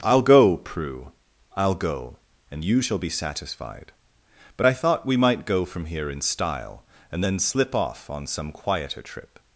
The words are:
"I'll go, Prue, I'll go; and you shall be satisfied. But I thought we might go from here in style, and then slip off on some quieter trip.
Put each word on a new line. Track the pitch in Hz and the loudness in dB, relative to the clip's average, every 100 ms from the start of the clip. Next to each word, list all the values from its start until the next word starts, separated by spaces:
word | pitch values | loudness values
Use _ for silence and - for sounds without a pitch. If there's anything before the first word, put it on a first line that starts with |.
"I'll | - 131 | 4 4
go, | 123 139 107 82 | 10 10 10 4
Prue, | - - 76 65 64 _ _ _ _ | -4 -6 -6 -8 -14 _ _ _ _
I'll | - 98 | -2 -2
go; | 92 87 69 62 - _ _ _ | 0 -2 -4 -8 -16 _ _ _
and | 73 | -8
you | 85 123 | 0 0
shall | 127 101 | 0 -4
be | 82 | -4
satisfied. | - 78 73 67 - 60 52 - _ _ _ _ _ - | -6 -6 -8 -12 -12 -12 -12 -20 _ _ _ _ _ -20
But | - | 0
I | 127 | 2
thought | 131 165 165 131 | 2 0 0 0
we | 127 | 2
might | 123 110 - | 4 2 0
go | 95 | -2
from | 87 87 | 0 -6
here | 80 80 73 | -6 -4 -6
in | 71 | -4
style, | - - 87 69 52 52 _ - _ | -6 -4 -4 -4 -10 -16 _ -20 _
and | 87 | -2
then | 95 95 | 0 0
slip | - 131 127 | -2 -2 -2
off | 120 71 - - | -2 -4 -6 -12
on | 73 71 | -10 -8
some | - 76 | -8 -8
quieter | - - 92 71 - | -8 -4 -4 -4 -12
trip. | - - - - _ | -14 -16 -18 -20 _